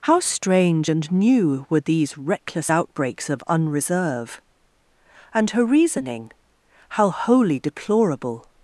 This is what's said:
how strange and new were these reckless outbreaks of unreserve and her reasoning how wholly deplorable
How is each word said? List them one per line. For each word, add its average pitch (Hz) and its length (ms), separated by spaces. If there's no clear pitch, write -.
how 330 140
strange 180 680
and 156 240
new 185 560
were 156 140
these 160 360
reckless 160 540
outbreaks 156 640
of 131 160
unreserve 156 960
and 214 180
her 240 140
reasoning 131 680
how 208 220
wholly 208 500
deplorable 147 880